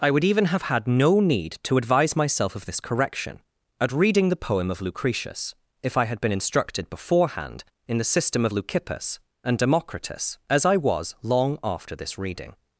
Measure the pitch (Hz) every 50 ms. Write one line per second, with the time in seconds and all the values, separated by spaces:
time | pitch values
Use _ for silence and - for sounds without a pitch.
0 | 143 143 139 147 156 196 208 214 208 165 175 185 - - 139 117 107 123 123 127
1 | 135 156 190 208 208 175 139 98 80 80 - - - - 131 131 117 113 127 135
2 | 156 156 - 160 151 143 - - 104 98 - 98 - - 95 - - - 120 117
3 | 135 - - - - - - - _ _ _ _ _ _ _ _ 117 - 127 147
4 | 185 220 202 202 190 185 180 - - - 110 92 90 92 92 - 95 92 - -
5 | - 131 113 - - - - - - - - _ _ _ _ _ - 127 - 127
6 | 120 110 120 101 - 110 101 98 - - - 143 - - - - 87 _ - -
7 | - - 175 175 175 147 - - 76 65 57 - - _ _ _ _ - 117 117
8 | 113 - - 180 - - - 120 117 107 101 101 98 - - 175 - - 78 -
9 | - - - - _ _ _ _ _ 127 123 110 123 127 151 170 - - - 85
10 | - - - - - - - _ _ - 135 139 - 180 202 190 143 127 87 78
11 | 85 - - _ - 113 123 127 131 139 135 - - 107 90 82 - - 82 -
12 | 76 - - - 98 95 90 - 67 - - _ _ _ _